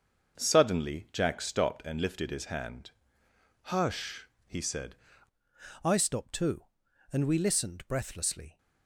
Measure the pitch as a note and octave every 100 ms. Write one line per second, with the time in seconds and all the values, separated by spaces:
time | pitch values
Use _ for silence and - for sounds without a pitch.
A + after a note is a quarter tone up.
0 | _ _ _ - - D#3+ B2 F2 D2 D2+
1 | - - F2 - - - D#2+ - D#2+ D#2
2 | F#2 - C#2+ C#2 - D#2 A#1 B1 - _
3 | _ _ _ _ _ _ - F#3 D#3+ -
4 | - - - _ _ F2+ - D#2 B1+ -
5 | - - _ _ _ _ - - D#3+ E3+
6 | - A2+ - - E3+ - _ _ _ _
7 | - C3+ C#3 D#3+ G3 - G2 F2 - C3
8 | - F2 - - D2+ _ _ _